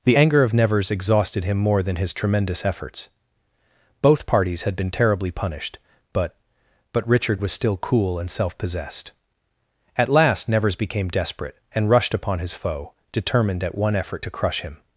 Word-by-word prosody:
The 125 0 +5
anger 145 -1 +6
of 115 - -1
Nevers 110 -3 +3
exhausted 100 -1 +2
him 100 +2 -2
more 100 -1 +2
than 95 -1 -3
his 95 -1 -1
tremendous 100 -3 0
efforts. 95 -4 -4 0.9
Both 145 +1 +5
parties 90 -4 +2
had 100 -2 -3
been 95 -1 -3
terribly 95 -2 +1
punished, - - -6 0.3
but - - -3 0.6
but 115 -1 -1
Richard 115 -4 +2
was 100 -3 +1
still 110 -7 +1
cool 95 -3 0
and 85 +1 -6
self 90 -1 0
possessed. 90 -4 -4 0.8
At 125 +1 +2
last 155 -4 +5
Nevers 110 -4 +2
became 100 -2 -3
desperate, 85 - -3 0.2
and 110 -1 0
rushed 120 -1 +4
upon 100 -5 -2
his 90 -1 0
foe, 70 -3 -6 0.2
determined 100 -7 0
at 90 - -4
one 105 +1 0
effort 95 -1 -5
to - - -6
crush - - -2
him. 75 - -12
100 Hz, 170 wpm, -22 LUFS, 90-110 Hz, 0.9 s, anger